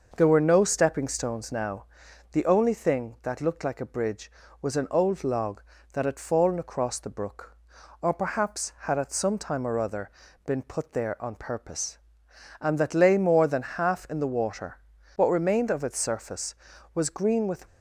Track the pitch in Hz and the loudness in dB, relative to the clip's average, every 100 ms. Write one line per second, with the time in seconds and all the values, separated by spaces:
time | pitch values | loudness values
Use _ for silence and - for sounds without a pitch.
0 | _ - 160 156 156 175 202 - 165 151 | _ 2 6 6 6 6 4 2 2 2
1 | 135 - 123 117 110 117 107 101 - - | -6 -4 -4 -6 -6 -4 -4 -6 -12 -20
2 | - - _ 156 156 190 233 220 175 131 | -20 -20 _ -2 4 4 4 2 0 0
3 | 117 113 131 123 151 165 143 123 123 123 | -4 -10 -8 -2 -4 -2 -6 -6 -8 -2
4 | 113 101 - - - - 143 143 139 160 | -2 -4 -14 -20 -20 -8 -4 -2 0 2
5 | 190 190 135 120 107 101 - - _ - | 2 0 -2 -2 -4 -6 -18 -20 _ -4
6 | 139 135 - 160 180 180 - - 123 - | -4 -4 -2 2 2 0 -6 -4 -4 -4
7 | 104 101 101 - - _ _ - - - | -10 -8 -8 -8 -20 _ _ -20 -20 -4
8 | 170 170 185 - 208 - - - - 143 | -4 -2 -4 -2 -4 -4 -10 -8 -2 -2
9 | 135 - 190 208 - 143 123 117 110 104 | -2 -2 -2 -2 -4 -4 -2 -2 -2 -4
10 | 98 - - _ - 135 - - - 127 | -10 -16 -20 _ -4 -4 -4 -8 -4 -4
11 | 113 - 120 107 - 117 - 80 - - | -2 -4 -8 -8 -8 -8 -8 -8 -8 -10
12 | _ _ _ - - - 156 151 147 165 | _ _ _ -20 -20 -6 -2 0 2 6
13 | 180 196 185 165 156 135 131 - 175 185 | 6 6 4 4 4 0 -4 -2 -2 -2
14 | - 156 139 123 110 - 90 - _ _ | -6 -4 -2 0 -2 -4 -12 -14 _ _
15 | _ - 170 170 175 220 240 156 139 - | _ 0 2 4 2 0 0 -2 -4 -4
16 | - 110 - 95 - - - - - 170 | -4 -4 -6 -10 -10 -12 -20 -20 -8 -4
17 | 156 - 202 226 208 175 - _ | -4 -2 0 0 0 -4 -10 _